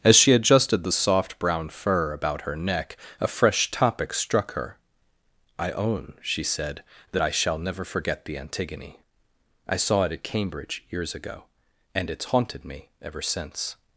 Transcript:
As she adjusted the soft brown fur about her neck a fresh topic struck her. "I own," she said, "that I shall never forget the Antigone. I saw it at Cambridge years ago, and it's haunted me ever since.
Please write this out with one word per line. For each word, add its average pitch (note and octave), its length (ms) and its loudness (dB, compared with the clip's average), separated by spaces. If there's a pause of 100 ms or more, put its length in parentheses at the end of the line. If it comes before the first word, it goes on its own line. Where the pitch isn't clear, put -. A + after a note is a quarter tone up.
As A2+ 120 10
she - 160 8
adjusted A#2 520 6
the F#2 80 -2
soft - 480 0
brown E2 300 0
fur E2 440 0
about D2 300 -4
her D2+ 140 -6
neck F2 400 -4 (240)
a - 60 0
fresh - 440 4
topic - 440 0
struck - 380 0
her. - 260 -8 (800)
"I F2 140 -4
own," G2+ 500 -2
she - 200 -4
said, D2 400 -6 (300)
"that E2+ 100 2
I D#2 120 2
shall D#2+ 260 0
never F2+ 260 -4
forget D#2+ 420 -4
the D2 120 -6
Antigone. D#2 600 -8 (680)
I F2 100 -2
saw G2 280 2
it E2 80 0
at E2 100 -8
Cambridge F2+ 680 -6
years F2 260 -4
ago, - 300 -12 (480)
and E2+ 180 -2
it's - 140 -8
haunted - 380 0
me C#2+ 260 -12 (120)
ever D#2 200 -8
since. - 560 -6 (180)